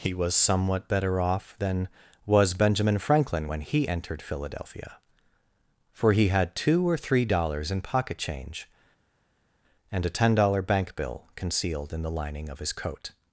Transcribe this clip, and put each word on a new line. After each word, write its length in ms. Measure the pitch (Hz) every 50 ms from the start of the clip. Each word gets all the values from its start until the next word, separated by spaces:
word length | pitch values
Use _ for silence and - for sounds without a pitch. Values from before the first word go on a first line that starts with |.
He 120 | - 95 90
was 220 | 92 87 90 -
somewhat 520 | - - - 95 92 95 95 95 92 -
better 340 | _ 101 98 95 95 92 92
off 340 | 90 90 92 95 - - - -
than 280 | 101 95 92 92 92 - _ - - - _ _ _
was 280 | 101 104 104 101 92 92
Benjamin 440 | 90 104 104 104 98 107 107 104
Franklin 520 | 98 - - 147 156 143 - - 80 78
when 140 | 73 78 78
he 260 | 73 - - 151 139
entered 360 | - 87 85 - - 82 - -
Philadelphia 760 | - 80 71 73 71 - - - - - - - - - _ _ _ _ _ _ _ _ _ _ _ _ _ _ _ _ _ _ _ _ -
for 140 | - 110 101
he 160 | 107 110 95
had 260 | 95 98 92 87 _
two 340 | - - 151 160 175 180 175
or 80 | 170
three 280 | 147 - - 135 127 123
dollars 480 | 107 98 87 82 78 76 76 76 80 95
in 80 | 95
pocket 360 | 87 - - 131 127 - -
change, 520 | - - - 78 67 67 71 78 - - _ _ _ _ _ _ _ _ _ _ _ _ _ _ _ _ _ _ _ _ _ _ _ _ _
and 140 | - 95 87
a 40 | 87
ten 240 | - - 117 117 113
dollar 260 | 107 104 101 98 98
bank 340 | 95 - 104 98 92 - -
bill 300 | - 73 64 58 - - _ _
concealed 600 | - 95 87 - - - 90 80 71 73 76 82
in 80 | 80
the 80 | 80 80
lining 360 | 82 80 76 73 73 73 78
of 120 | 76 69 69
his 140 | 76 -
coat. 400 | - - - 85 - - - - _ _ _ _